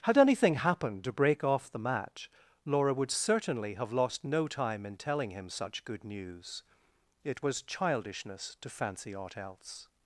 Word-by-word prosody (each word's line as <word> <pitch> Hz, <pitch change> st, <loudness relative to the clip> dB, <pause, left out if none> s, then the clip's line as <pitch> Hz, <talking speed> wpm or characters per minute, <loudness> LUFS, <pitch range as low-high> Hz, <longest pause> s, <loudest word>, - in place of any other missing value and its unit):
Had 230 Hz, +3 st, +5 dB
anything 255 Hz, -, +9 dB
happened 150 Hz, -, +1 dB
to 125 Hz, -, -3 dB
break 150 Hz, +3 st, +4 dB
off 135 Hz, -1 st, +2 dB
the -, -, -7 dB
match, 125 Hz, +3 st, -4 dB, 0.3 s
Laura 140 Hz, -1 st, +4 dB
would 135 Hz, 0 st, -1 dB
certainly 165 Hz, -, +1 dB
have 110 Hz, -, -5 dB
lost 125 Hz, 0 st, +1 dB
no 155 Hz, +1 st, +1 dB
time 115 Hz, -8 st, -3 dB
in 100 Hz, -1 st, -10 dB
telling 145 Hz, -2 st, -2 dB
him 95 Hz, -1 st, -11 dB
such -, -, -6 dB
good 105 Hz, -, -8 dB
news. 95 Hz, -5 st, -10 dB, 0.6 s
It -, -, -5 dB
was -, -, 0 dB
childishness 95 Hz, -1 st, -3 dB
to -, -, -10 dB
fancy 100 Hz, +1 st, -6 dB
aught 95 Hz, +2 st, -10 dB
else. 95 Hz, -2 st, -11 dB
125 Hz, 165 wpm, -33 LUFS, 100-150 Hz, 0.6 s, anything